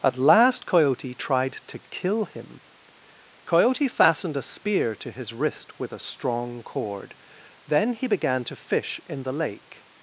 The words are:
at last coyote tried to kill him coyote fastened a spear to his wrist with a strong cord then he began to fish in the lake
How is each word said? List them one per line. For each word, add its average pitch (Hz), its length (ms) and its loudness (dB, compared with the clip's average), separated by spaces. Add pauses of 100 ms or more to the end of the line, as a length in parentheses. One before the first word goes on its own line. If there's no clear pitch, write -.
at 127 140 2
last 202 480 4
coyote 139 480 2
tried 131 440 -2 (100)
to 120 120 -10 (120)
kill 208 340 -2
him - 360 -14 (840)
coyote 202 420 4
fastened 165 480 2
a 139 60 -2
spear 147 540 -2
to - 160 -10
his 113 220 -10
wrist - 460 -4
with 127 140 -4
a 104 60 -10
strong 120 640 -4
cord 104 500 -6 (540)
then 180 260 2
he 247 140 -4
began 143 400 0
to 139 100 -8
fish - 520 -4
in 139 160 -6
the 131 100 -4
lake 131 520 -6 (180)